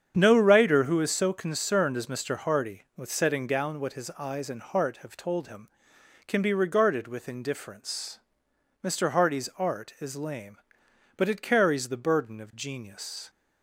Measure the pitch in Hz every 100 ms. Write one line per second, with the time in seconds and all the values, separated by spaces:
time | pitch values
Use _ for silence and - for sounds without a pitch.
0 | _ 185 202 233 202 208 226 143 131 170
1 | 156 - 190 185 165 151 - 202 156 123
2 | 113 127 - 127 - 151 113 95 _ -
3 | 127 - 156 143 123 135 147 151 139 135
4 | 117 - 139 139 135 120 - 190 147 -
5 | 120 - 175 175 151 104 107 _ _ _
6 | _ _ - 202 202 196 185 208 220 131
7 | 113 123 - 123 123 143 - 101 - -
8 | - - _ _ _ _ _ _ 185 -
9 | 165 151 175 139 120 - 185 107 113 -
10 | 143 139 156 135 101 107 _ _ _ _
11 | _ - 190 214 - 240 185 139 123 123
12 | 160 160 117 107 107 110 139 131 104 101
13 | - - - _ _ _